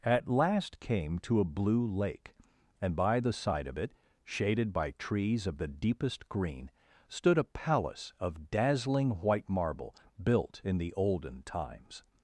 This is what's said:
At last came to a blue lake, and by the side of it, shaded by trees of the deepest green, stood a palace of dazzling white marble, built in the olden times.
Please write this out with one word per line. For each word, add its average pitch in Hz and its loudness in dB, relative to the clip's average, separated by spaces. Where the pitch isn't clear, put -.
At 120 2
last 165 2
came 85 -2
to 113 2
a 90 2
blue 104 2
lake, 101 -4
and 92 0
by 104 2
the 120 0
side 73 -2
of 67 -8
it, 85 -4
shaded 107 0
by 80 -2
trees 104 0
of 78 -2
the 78 -4
deepest 110 -2
green, 69 -4
stood 175 4
a 147 2
palace - -2
of 80 -4
dazzling 131 2
white 104 2
marble, 82 -2
built 113 2
in 95 0
the 85 -2
olden 92 -2
times. - -8